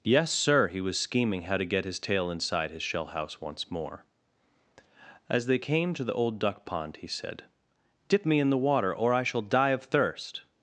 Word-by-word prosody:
Yes, 150 +8 +4
sir, 145 -7 +5
he 95 +2 -6
was 95 -1 -2
scheming 110 -8 0
how 95 +3 -1
to 95 - -1
get 95 +1 0
his 90 -2 -5
tail 95 -4 -1
inside 85 0 -2
his - - -10
shell - - -3
house - - -7
once - - -7
more. - - -8 1.3
As 120 0 +1
they 130 0 +3
came 165 +6 0
to 150 -5 -5
the - - -2
Old 115 -3 -1
Duck 100 -1 -2
Pond 75 -1 -6
he - - -14
said, - - -7 0.6
"Dip 200 -3 +2
me 155 -1 +4
in 140 -1 +3
the 135 - +3
water, 130 -7 +2
or 120 +2 +2
I 125 +1 +3
shall 125 -1 0
die 130 +6 +3
of 130 0 0
thirst!" 130 - -1
120 Hz, 210 wpm, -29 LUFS, 95-135 Hz, 1.3 s, sir